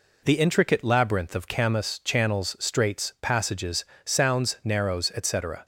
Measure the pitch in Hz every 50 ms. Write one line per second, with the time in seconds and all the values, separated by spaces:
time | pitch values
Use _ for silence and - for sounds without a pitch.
0 | _ _ _ _ _ 143 147 151 156 170 - - 175 - 151 - - 113 117 123
1 | 123 107 107 95 87 - - 92 - _ - - 117 113 113 110 101 - - -
2 | _ - - 123 113 107 104 98 92 - - _ - - - 135 113 104 98 -
3 | - - _ _ - - 123 113 101 - 107 92 92 87 85 - - _ - -
4 | _ - - - 139 131 127 127 127 117 - - _ 110 104 104 101 98 92 87
5 | 85 - - 110 - - - 95 85 82 76 - -